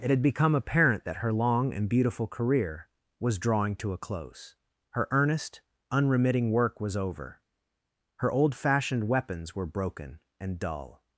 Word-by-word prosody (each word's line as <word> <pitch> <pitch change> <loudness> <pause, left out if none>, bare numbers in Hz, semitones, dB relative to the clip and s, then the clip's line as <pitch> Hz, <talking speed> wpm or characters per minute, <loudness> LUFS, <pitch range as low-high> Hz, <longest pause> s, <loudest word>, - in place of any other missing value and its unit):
It 125 - -3
had 135 -2 +4
become 150 +2 +4
apparent 145 -5 +4
that - - -6
her 115 -1 -1
long 120 +3 +1
and 105 +1 -2
beautiful 120 0 +1
career 110 - -1 0.3
was 120 -3 0
drawing 105 +1 0
to 100 -1 -5
a 90 - -8
close, - - -10 0.4
her - - -1
earnest, 145 +3 +1 0.3
unremitting 125 -4 +3
work 120 -1 +2
was 105 -1 -4
over, 90 -9 -6 0.8
her - - 0
old 140 +1 +3
fashioned 135 -5 +1
weapons 95 -10 -2
were 95 - -3
broken 80 -5 -7 0.2
and 95 -1 -6
dull. 70 -7 -8
115 Hz, 155 wpm, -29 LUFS, 95-130 Hz, 0.8 s, had